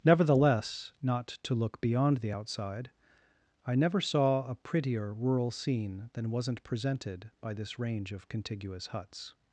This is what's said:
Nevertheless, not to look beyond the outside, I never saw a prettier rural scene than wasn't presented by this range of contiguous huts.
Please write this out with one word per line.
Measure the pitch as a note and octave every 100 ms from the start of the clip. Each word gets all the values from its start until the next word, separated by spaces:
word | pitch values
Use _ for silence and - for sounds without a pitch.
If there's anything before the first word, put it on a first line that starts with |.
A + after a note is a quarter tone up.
Nevertheless, | D#3 E3 D#3 C3+ C#3+ A2+ - - - _
not | B2+ B2 A#2+ -
to | -
look | A#2+ A2+ -
beyond | A#2 A#2+ C#3+ C#3
the | A2
outside, | G2+ A2 - G2 G2+ B2+ _ _ _ _ _ _ _ -
I |
never | B2+ E3 G3
saw | - D3+ C3+ C3+ C3
a |
prettier | A#2+ - E3 C#3+ A#2 G#2
rural | G#2 B2+ C3 A#2+
scene | - - B2 G#2 F#2+ A#2
than | - A2+
wasn't | A#2 B2 A#2
presented | - A#2+ C3+ C3+ G#2 F#2 G#2+ _
by | A2
this | G#2 G#2 -
range | A#2+ A2 F#2+
of | G2 -
contiguous | A2+ - G#2 G2 F#2 -
huts. | G#2+ F2+ - - _ _